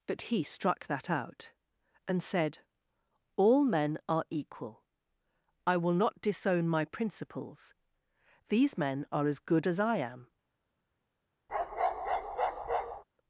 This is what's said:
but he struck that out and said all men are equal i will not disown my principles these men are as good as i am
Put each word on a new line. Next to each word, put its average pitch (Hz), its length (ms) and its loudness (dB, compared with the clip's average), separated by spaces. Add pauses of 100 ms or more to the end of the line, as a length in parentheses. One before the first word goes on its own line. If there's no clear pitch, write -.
but - 160 -4
he 208 200 0
struck - 440 -2
that 139 220 -4
out - 440 -4 (540)
and 180 160 0
said 156 360 -2 (760)
all 240 280 6
men 156 360 2 (100)
are 160 200 2
equal 135 540 -8 (840)
i 180 100 4
will 175 160 2
not 190 280 2
disown 180 460 2
my 160 180 2
principles - 880 -8 (760)
these 262 300 4
men 139 340 0
are 147 160 2
as 147 120 0
good 165 280 2
as 175 120 0
i 220 180 2
am 123 340 -6 (3000)